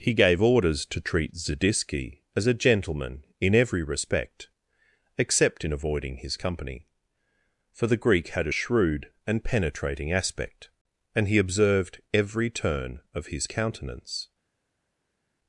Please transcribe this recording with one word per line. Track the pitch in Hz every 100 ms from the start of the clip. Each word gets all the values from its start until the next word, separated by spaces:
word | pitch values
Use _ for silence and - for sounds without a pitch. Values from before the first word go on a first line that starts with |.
He | -
gave | 113 95 87
orders | 113 123 90 73 -
to | -
treat | - 85 78
Zadisky | 85 - 73 95 - - 71 60 - _
as | - 110
a |
gentleman | 120 135 107 - 76 64 67 _ _
in | 92
every | 110 123 92
respect, | 73 69 - 85 60 _ - _ _ _ _ _ _ -
except | 123 - 143 -
in | 82
avoiding | 73 78 73 67 67
his | - -
company; | 92 87 67 64 _ _ _ _ _ _ _ _ _
for | - 113
the | 113
Greek | 123 92 -
had | 92 78
a |
shrewd | - - 120 87 73 - _ -
and | 110
penetrating | - 117 80 - 73 69 73
aspect, | 92 - - 62 _ - _ _ _ _ -
and | 101
he | 107
observed | 92 92 104 98 90 - _
every | 104 101 107 117
turn | - 95 71 64 64 _ -
of | -
his | 76 -
countenance. | - 110 - 65 60 - - - _ _ _ _ _ _ _ _ _ _ _